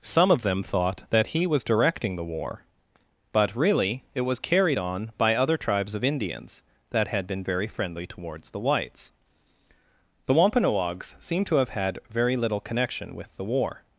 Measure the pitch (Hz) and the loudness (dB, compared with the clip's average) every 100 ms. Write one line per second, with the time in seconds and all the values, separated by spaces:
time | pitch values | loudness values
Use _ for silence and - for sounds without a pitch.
0 | - - 190 151 104 95 92 95 90 - | 2 4 6 4 4 0 0 0 0 -2
1 | - 110 107 160 180 147 - 110 143 - | 0 2 2 0 0 0 2 2 2 0
2 | 104 90 85 80 71 - _ _ _ _ | -4 -4 -6 -4 -6 -8 _ _ _ _
3 | _ _ _ 110 104 107 175 160 95 127 | _ _ _ 2 2 2 2 2 0 -2
4 | _ 131 127 127 - 180 185 120 90 92 | _ -4 -2 -4 2 2 4 0 -2 -4
5 | 110 - 113 113 135 160 - 101 98 104 | -6 0 2 4 2 0 2 0 0 -2
6 | 127 151 95 58 - - _ _ _ 110 | 0 0 -4 -6 -12 -18 _ _ _ -2
7 | 104 104 92 98 95 90 104 - 92 85 | 0 -2 -2 -4 -2 -2 -2 -4 -4 -4
8 | 87 - 85 78 - 101 120 139 64 - | -8 -8 -10 -10 -10 -4 0 0 -2 -10
9 | - _ _ _ _ _ _ _ _ _ | -16 _ _ _ _ _ _ _ _ _
10 | _ _ - 143 196 240 175 104 87 90 | _ _ 0 4 4 4 2 2 -2 -4
11 | - - - 175 202 151 127 107 95 92 | -12 -14 -4 -4 2 2 2 0 -2 -4
12 | _ 117 120 127 117 104 - 117 127 - | _ 0 0 2 0 -2 -2 -4 -2 -6
13 | 90 90 90 - 98 131 98 - _ | -10 -10 -12 -8 -2 0 -2 -6 _